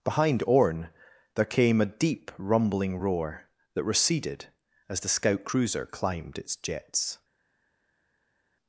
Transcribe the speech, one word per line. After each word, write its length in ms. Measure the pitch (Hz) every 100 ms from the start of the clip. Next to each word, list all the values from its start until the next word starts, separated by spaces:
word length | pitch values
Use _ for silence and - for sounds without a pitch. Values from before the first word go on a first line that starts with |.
Behind 380 | - 123 156 117 -
Orne, 420 | 135 101 80 82 _ - _ _
there 100 | -
came 340 | 107 - 120 110
a 60 |
deep 460 | 101 - 165 135 - -
rumbling 580 | 98 113 110 98 95 92
roar 540 | 98 90 78 73 - _ _
that 100 | -
receded 600 | 76 104 - 160 76 71 - _ _ _ _
as 140 | 98
the 80 | 104
scout 340 | - 110 98
cruiser 420 | - 131 120 71 62
climbed 520 | - 95 85 73 -
its 180 | - -
jets. 640 | - 78 - - - - _ _ _ _ _ _ _ _ _ _ _ _ _ _